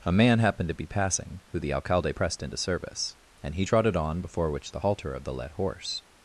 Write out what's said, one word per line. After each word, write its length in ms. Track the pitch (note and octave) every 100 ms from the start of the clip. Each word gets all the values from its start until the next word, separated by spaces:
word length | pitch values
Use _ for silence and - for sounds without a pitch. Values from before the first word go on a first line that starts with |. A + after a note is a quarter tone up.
A 80 | F2
man 280 | F#2 A#2+ A#2
happened 300 | A2 - E2+
to 60 |
be 120 | E2 E2
passing, 540 | G2+ F#2+ - - F2+ -
who 120 | F2
the 140 | D#2
alcalde 400 | C#2 - F2+ D#2
pressed 300 | C#2+ F2 -
into 160 | D2 -
service, 600 | - F2 - - - - _ -
and 120 | C#2+
he 100 | D#2+
trotted 320 | F#2+ A2+ A2+
on 260 | F2 D#2 E2
before 300 | F#2 - D#2+
which 200 | C#2+ -
the 100 | C#2+
halter 340 | G2+ G2+ D2+
of 100 | C2
the 100 | C2
led 180 | C2 A#1+
horse. 500 | - F#2+ - - - _ _